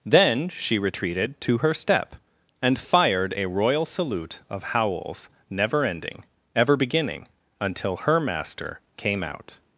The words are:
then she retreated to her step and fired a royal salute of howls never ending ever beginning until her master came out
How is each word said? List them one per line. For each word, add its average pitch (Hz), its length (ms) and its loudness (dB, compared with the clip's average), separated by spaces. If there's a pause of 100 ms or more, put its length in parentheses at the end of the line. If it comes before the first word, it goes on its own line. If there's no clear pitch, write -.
then 147 440 4
she - 300 -2
retreated 95 600 -2
to 117 180 2
her 156 140 2
step - 420 0 (460)
and 127 180 2
fired 95 560 2
a 98 120 -2
royal 117 380 2
salute 107 640 -4
of - 260 -8
howls 95 540 -2 (200)
never 117 360 0
ending 85 400 -6 (300)
ever 120 220 6
beginning 127 520 -2 (340)
until 95 360 -2
her 160 240 2
master 80 600 -6 (160)
came 101 260 -2
out - 380 -10 (180)